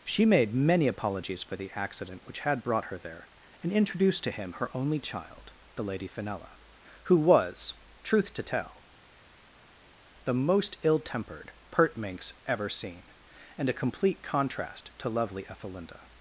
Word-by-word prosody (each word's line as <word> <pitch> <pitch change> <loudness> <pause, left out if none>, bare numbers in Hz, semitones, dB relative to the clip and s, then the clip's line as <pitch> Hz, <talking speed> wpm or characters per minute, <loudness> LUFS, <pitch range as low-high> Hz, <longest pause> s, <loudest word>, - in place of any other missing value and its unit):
She 215 - +3
made 170 - +6
many 150 +3 +5
apologies 95 -5 -2
for 95 - -8
the 95 0 -9
accident 100 -2 -6
which - - -10
had 145 -5 0
brought 110 -3 0
her - - -8
there, - - -13 0.3
and 170 - -2
introduced 195 -2 +3
to - - 0
him 95 -4 -8
her - - -5
only 145 +4 0
child, - - -10 0.2
the - - -4
Lady 95 -1 -5
Finella, 100 -2 -9 0.5
who 180 -2 +7
was, 170 +4 +5 0.3
truth 205 -2 +2
to - - -5
tell, - - -5 1.4
the 130 - 0
most 185 +11 +3
ill 155 0 +5
tempered, 115 -4 -8 0.2
pert 165 -6 +4
minx 100 -5 -4
ever 105 -1 -1
seen, 90 -3 -5 0.4
and 130 - 0
a - - 0
complete 180 +9 0
contrast 140 -3 -2
to 125 - -4
lovely 110 -4 -3
Ethelinda. 95 -5 -13
120 Hz, 155 wpm, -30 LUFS, 100-165 Hz, 1.4 s, who